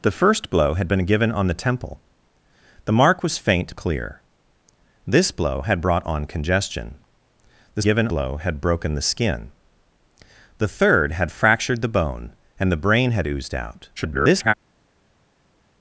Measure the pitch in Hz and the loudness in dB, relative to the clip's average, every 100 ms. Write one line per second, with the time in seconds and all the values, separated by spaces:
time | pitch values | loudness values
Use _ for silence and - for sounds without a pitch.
0 | 113 - 190 220 - 90 73 82 90 98 | -2 2 2 2 0 2 2 0 0 0
1 | 90 104 113 - 92 87 127 123 65 - | 2 2 2 0 -2 -2 -2 -4 -8 -14
2 | _ _ _ _ _ _ _ - - 110 | _ _ _ _ _ _ _ -12 0 4
3 | 147 185 175 - - 90 87 - 90 71 | 4 4 -2 -2 0 0 0 -6 -4 -4
4 | 55 - _ _ _ _ _ _ _ _ | -6 -14 _ _ _ _ _ _ _ _
5 | - 131 - - 78 67 69 92 87 85 | 2 2 2 -2 -2 -2 -2 0 2 0
6 | - 78 73 85 76 92 - - 55 - | 0 -4 -4 -4 0 0 -2 -10 -12 -16
7 | _ _ _ _ _ _ _ - 104 107 | _ _ _ _ _ _ _ 0 2 2
8 | 113 80 65 71 87 73 85 85 80 73 | 0 -2 -4 -4 -4 -2 -2 0 -2 -4
9 | - - 117 62 57 _ _ _ _ _ | -4 -2 -2 -2 -8 _ _ _ _ _
10 | _ _ _ _ _ _ 107 - 202 120 | _ _ _ _ _ _ -4 2 4 4
11 | 73 82 85 - 110 113 - 120 113 110 | 2 -2 -4 2 2 2 0 -2 0 0
12 | 78 62 58 _ _ - 92 82 95 110 | 0 -4 -14 _ _ -2 0 2 2 2
13 | 127 110 76 71 - 65 57 - - - | 2 0 -2 -4 -6 -8 -10 -14 -20 -10
14 | 80 69 90 190 - - _ _ _ _ | -6 0 2 2 0 -4 _ _ _ _
15 | _ _ _ _ _ _ _ _ | _ _ _ _ _ _ _ _